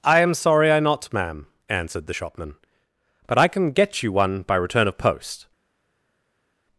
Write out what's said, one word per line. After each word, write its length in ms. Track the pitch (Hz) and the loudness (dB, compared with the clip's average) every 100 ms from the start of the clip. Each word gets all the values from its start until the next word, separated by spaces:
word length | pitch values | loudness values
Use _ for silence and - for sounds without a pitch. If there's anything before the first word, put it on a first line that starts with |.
"I 160 | 147 165 | 4 4
am 120 | 175 | 4
sorry 380 | 165 170 156 156 | 2 2 4 4
I 80 | 156 | 4
not, 340 | 151 147 - | 2 -2 -4
ma'am," 340 | 110 87 78 71 _ _ | -6 -4 -8 -18 _ _
answered 380 | 95 82 87 78 | -6 -6 -10 -10
the 60 | |
shopman; 440 | 87 85 - 80 73 _ _ _ _ _ _ - | -10 -10 -12 -14 -14 _ _ _ _ _ _ -2
"but 100 | 120 | 2
I 100 | 170 | 2
can 240 | 190 170 | 2 0
get 300 | 135 202 - | 2 0 0
you 100 | 113 | -2
one 300 | 98 98 95 | 2 0 -2
by 140 | 90 95 | -2 -2
return 320 | 90 120 104 | 0 0 0
of 80 | - | 0
post." 500 | - 71 - - - _ _ _ _ _ _ _ _ _ _ _ _ | -2 -2 -10 -16 -18 _ _ _ _ _ _ _ _ _ _ _ _